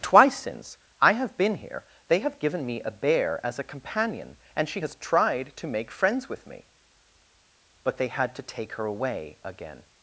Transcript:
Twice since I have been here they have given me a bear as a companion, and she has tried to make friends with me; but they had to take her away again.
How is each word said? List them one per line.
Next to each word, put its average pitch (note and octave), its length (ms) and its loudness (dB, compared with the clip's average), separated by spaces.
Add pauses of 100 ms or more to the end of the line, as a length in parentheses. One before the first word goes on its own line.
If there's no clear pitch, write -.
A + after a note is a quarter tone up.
Twice B3+ 360 8
since - 400 -12 (240)
I D#3+ 120 8
have B3+ 240 -4
been G#3 180 2
here - 300 -10 (220)
they F3 120 4
have C4 200 -4
given D3+ 260 -2
me A#2+ 160 -4
a - 100 -6
bear G#2+ 520 0
as A#2+ 140 -4
a C#3 60 -6
companion, C3+ 760 -6 (180)
and D#3 120 -2
she F#3+ 140 -8
has D#3+ 160 -6
tried D#3 640 0
to - 100 -10
make A#2 240 -4
friends A#3 380 0
with - 180 -10
me; - 200 -18 (1160)
but B2+ 140 -2
they C3 100 -2
had B2 280 -4
to B2 80 -10
take - 300 -10
her A2 120 -6
away G#2 580 -6
again. D#2+ 400 -12 (200)